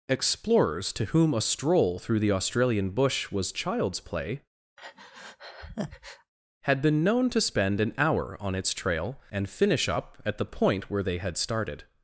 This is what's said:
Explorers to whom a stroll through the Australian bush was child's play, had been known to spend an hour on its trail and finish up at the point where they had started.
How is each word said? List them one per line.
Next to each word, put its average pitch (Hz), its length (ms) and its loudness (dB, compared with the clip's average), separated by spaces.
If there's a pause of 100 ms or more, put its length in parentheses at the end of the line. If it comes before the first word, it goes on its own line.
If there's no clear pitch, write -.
Explorers 131 840 2
to 117 120 -2
whom 160 280 4
a 110 80 0
stroll 131 580 2
through 110 200 0
the 104 120 4
Australian 101 580 2
bush 123 420 0
was 101 200 -2
child's 175 480 -2
play, 87 420 -6 (2250)
had 135 160 0
been 151 220 4
known 240 280 2
to 233 100 2
spend 101 400 0
an 117 180 0
hour 131 420 0
on 95 140 -2
its 95 180 -2
trail 90 460 -2 (120)
and 98 180 -2
finish 196 400 2
up - 380 -4
at 104 120 -2
the 104 80 0
point 107 440 0
where 101 140 0
they 90 140 -2
had 92 200 -6
started. 104 460 -4 (200)